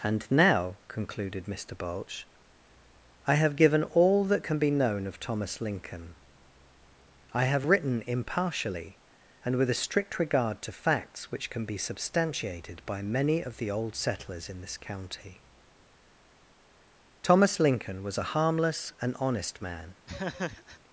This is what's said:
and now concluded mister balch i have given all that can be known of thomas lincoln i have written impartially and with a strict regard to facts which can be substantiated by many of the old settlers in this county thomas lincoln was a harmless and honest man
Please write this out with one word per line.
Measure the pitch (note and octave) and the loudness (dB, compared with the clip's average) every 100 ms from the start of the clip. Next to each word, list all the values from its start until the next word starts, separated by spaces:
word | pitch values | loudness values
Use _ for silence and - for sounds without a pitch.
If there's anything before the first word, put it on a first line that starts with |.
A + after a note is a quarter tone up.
and | G#2+ G#2+ - | 0 0 2
now | C#3 F#3 G#2+ F#2 F#2+ - | 6 6 6 2 -8 -10
concluded | - G#2 - G2 F#2+ F#2 | -6 -6 -6 -6 -6 -6
mister | G2 - | -8 -10
balch | - F2+ F2+ - - - - - - - - - - - - - | -8 -6 -6 -8 -12 -14 -20 -20 -20 -20 -20 -20 -20 -20 -8 0
i | |
have | D3 D#3 | 2 2
given | C#3+ D#3 D#3 | 6 6 6
all | - E3+ F3+ G3+ | 2 4 6 4
that | G3 G3+ | 2 0
can | - D3+ | 0 0
be | D3 | 2
known | C#3+ B2 G#2 G2 | 4 2 0 -4
of | - | -6
thomas | - G#2+ G2 - | -4 -2 -4 -4
lincoln | A2 G2+ - F2 E2+ E2 - - - - - - - - - - - | -4 -6 -8 -12 -12 -18 -20 -20 -20 -20 -20 -20 -20 -20 -20 -20 -6
i | A#2+ | 0
have | C3 C#3 | 2 2
written | C#3+ F#3 D3 A#2+ | 4 4 4 -2
impartially | G#2+ B2 A#2 - F3+ - A2 F2+ E2 - - - - - | -2 -4 -2 0 0 -2 -4 -6 -8 -16 -20 -20 -20 -8
and | B2 | -2
with | B2+ B2+ | 2 2
a | A#2+ | 0
strict | - G3+ G3 - | 0 -2 -2 -4
regard | D#3+ C3+ A#2 G#2 | 0 2 0 -4
to | - | -10
facts | - - C#3 - - - | -4 0 0 -2 -14 -10
which | A#2 - | -8 -6
can | A#2+ | -6
be | G#2+ G#2 | -4 -6
substantiated | - G2 - E3+ E3 C#3+ G#2+ E2+ D#2+ F2 | -6 -6 -2 0 0 -2 -6 -8 -10 -12
by | - G2 | -6 -4
many | G2+ B2 C#3+ E3 | -2 0 2 0
of | C#3+ - | -2 -6
the | G#2+ | -2
old | G2+ A2+ | -2 -4
settlers | - - G2+ - F2 - | -2 -4 -4 -8 -10 -8
in | F#2 | -10
this | F2+ - | -10 -12
county | - G2 F#2 - F#2 F2+ - - - _ - - - - - _ - _ _ _ _ _ - - | -10 -10 -8 -12 -16 -20 -20 -20 -20 _ -20 -20 -20 -20 -20 _ -20 _ _ _ _ _ -20 -8
thomas | - F#3 G3 - | 6 8 8 6
lincoln | D3+ B2 - F#2+ | 4 4 -2 -6
was | G2+ G2 | -4 -4
a | F#2+ | -2
harmless | D#3 D#3+ D#3+ E3 D#3 - - | 0 2 2 0 -2 -10 -4
and | B2 B2 | -4 -2
honest | C3+ A2+ - - | -2 -2 -4 -8
man | F#2 E2+ E2 - - - F#3 - F3+ - - - - | -8 -8 -12 -16 -14 -8 -8 -4 -8 -8 -20 -20 -20